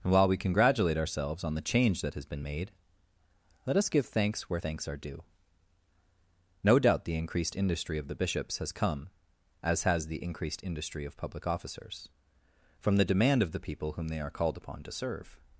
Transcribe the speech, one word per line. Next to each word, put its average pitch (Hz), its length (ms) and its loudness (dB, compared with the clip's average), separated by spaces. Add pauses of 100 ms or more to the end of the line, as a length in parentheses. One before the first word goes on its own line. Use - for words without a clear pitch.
And 90 80 2
while 95 160 8
we 95 100 4
congratulate 98 600 4
ourselves 78 460 -2
on 78 120 -2
the 80 60 -2
change 113 400 2
that 73 140 -4
has 71 100 -6
been 71 180 -6
made, 73 300 -6 (920)
let 139 120 2
us 202 120 0
give 143 160 2
thanks - 440 -2
where 85 100 0
thanks 80 320 -4
are 73 100 -6
due. 71 260 -10 (1400)
No 113 160 8
doubt 95 260 4
the 82 100 -2
increased 82 400 -2
industry 87 420 0
of 71 100 -4
the 73 80 -6
bishops - 420 -4
has 78 140 -6
come, 80 380 -4 (540)
as 85 200 0
has 82 240 2
the 80 140 -6
increased 85 420 -6
industry 76 420 -6
of 69 120 -12
public - 300 -8
officers, - 640 -8 (680)
from 98 180 2
the 101 80 6
demand 113 360 4
of 85 100 0
the - 80 -4
people 76 340 -6
whom 80 140 -4
they 80 120 -4
are 73 120 -6
called 80 260 -2
upon - 260 -12
to - 80 -12
serve. - 480 -8 (200)